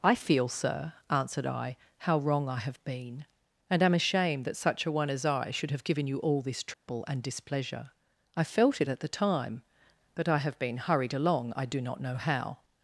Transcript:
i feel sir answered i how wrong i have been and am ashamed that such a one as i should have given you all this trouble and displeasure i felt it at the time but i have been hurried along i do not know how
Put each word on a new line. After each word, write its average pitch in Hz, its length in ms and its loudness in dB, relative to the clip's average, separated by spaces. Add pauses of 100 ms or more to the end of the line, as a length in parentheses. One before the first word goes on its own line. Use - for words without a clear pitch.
i 208 120 6
feel 131 320 2
sir 139 460 -4 (180)
answered 135 340 0
i 127 320 -4 (220)
how 165 180 2
wrong 143 320 0
i 131 80 -4
have 123 260 -6
been 127 440 -8 (420)
and 175 140 4
am 180 100 6
ashamed 170 520 2
that - 120 -4
such - 300 0
a 160 40 0
one 147 200 0
as 135 140 -4
i 139 260 0
should - 180 -4
have 135 140 -4
given 147 240 0
you 135 140 -2
all 143 200 2
this 131 220 -6
trouble - 440 -8
and 135 140 -4
displeasure 131 720 -6 (440)
i 165 80 2
felt 247 380 4
it 143 80 4
at 131 140 -2
the 156 80 -6
time 135 520 0 (540)
but 170 140 0
i 151 80 4
have 143 200 -2
been 123 200 -2
hurried 135 360 2
along 139 400 2
i 135 120 -2
do 131 160 -4
not 123 180 -6
know 127 160 -4
how 131 440 -2 (240)